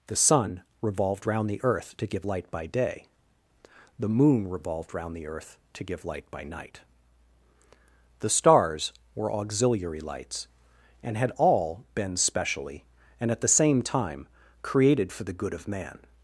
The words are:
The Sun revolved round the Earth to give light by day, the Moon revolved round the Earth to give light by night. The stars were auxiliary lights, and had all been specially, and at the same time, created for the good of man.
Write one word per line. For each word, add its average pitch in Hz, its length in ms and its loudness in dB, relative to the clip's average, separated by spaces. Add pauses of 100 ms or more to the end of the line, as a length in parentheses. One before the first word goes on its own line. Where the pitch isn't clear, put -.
The 107 80 -8
Sun 104 480 4 (180)
revolved 98 440 -2
round 110 240 0
the 101 140 -6
Earth 110 340 0
to 110 100 -4
give 98 200 -6
light 95 240 -4
by 82 160 -8
day, 117 400 -4 (920)
the 110 80 -2
Moon 117 400 4
revolved 82 460 -6
round 85 200 -6
the 80 140 -10
Earth 78 300 -12 (160)
to - 100 -12
give 90 220 -8
light 76 260 -8
by 73 140 -12
night. 76 340 -14 (1400)
The 107 100 -2
stars 90 640 4 (200)
were 107 180 -4
auxiliary 104 680 -2
lights, 73 480 -10 (560)
and 110 140 -4
had 117 140 0
all 104 520 2 (120)
been 95 200 -2
specially, 73 720 -2 (340)
and 117 100 0
at 113 120 -2
the 104 60 0
same 147 340 6
time, 85 460 -4 (340)
created 135 500 4
for 104 140 -10
the 95 80 -6
good 87 200 -6
of 82 140 -10
man. 95 320 -8 (240)